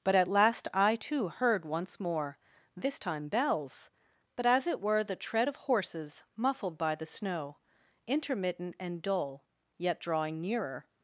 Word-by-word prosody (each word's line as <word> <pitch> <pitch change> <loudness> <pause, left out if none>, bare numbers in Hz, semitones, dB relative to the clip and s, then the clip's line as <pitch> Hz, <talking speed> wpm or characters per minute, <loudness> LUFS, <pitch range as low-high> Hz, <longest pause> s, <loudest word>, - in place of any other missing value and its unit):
But 190 0 +4
at 185 -1 +7
last 205 +4 +5
I 200 +3 +6
too 230 -3 -2
heard 220 -2 +2
once 165 +4 -4
more, 155 -6 -2 0.4
this 270 +10 -2
time 150 -1 -4
bells, 240 - 0 0.5
but 245 - -3
as 250 +2 +6
it 345 - -1
were 215 +1 +3
the 200 -2 -4
tread 230 +7 +1
of 285 - -2
horses 170 - -2
muffled 225 -9 -1
by 155 -1 +1
the 160 - -7
snow, 160 -6 -5 0.5
intermittent 195 - -1
and 175 -2 -6
dull, 145 -9 -2 0.3
yet 175 -1 0
drawing 160 -1 -1
nearer. 185 - -3
185 Hz, 160 wpm, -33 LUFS, 160-230 Hz, 0.5 s, at